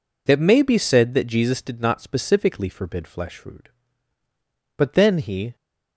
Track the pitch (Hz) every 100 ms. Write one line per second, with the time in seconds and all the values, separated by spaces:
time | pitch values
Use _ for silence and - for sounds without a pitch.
0 | _ _ - 143 165 254 269 233 - 127
1 | 120 135 117 113 117 127 - 117 117 -
2 | - 131 - 202 196 - 95 - 90 90
3 | 82 - 85 - - - _ _ _ _
4 | _ _ _ _ _ _ _ - 143 -
5 | 214 175 110 95 110 - _ _ _